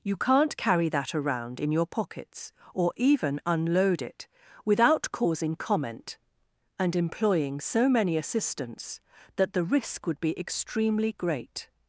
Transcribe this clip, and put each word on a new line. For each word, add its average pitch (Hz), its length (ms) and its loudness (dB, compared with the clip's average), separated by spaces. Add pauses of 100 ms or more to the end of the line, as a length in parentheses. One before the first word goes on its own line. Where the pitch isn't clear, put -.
You 196 140 -2
can't 277 400 2
carry 170 320 2
that 143 240 -2
around 123 460 -2
in 151 120 0
your 165 140 2
pockets - 640 -8 (220)
or 175 220 0
even 233 500 2
unload 170 560 2
it - 260 -10 (380)
without 214 460 4
causing 160 440 0
comment 135 640 -4 (640)
and 180 160 0
employing 165 680 0
so 247 300 2
many 202 260 2
assistants - 840 -6 (340)
that 190 160 0
the 180 120 0
risk - 420 -2
would 160 160 -2
be 160 180 -2
extremely 220 720 -2
great. - 580 -4 (180)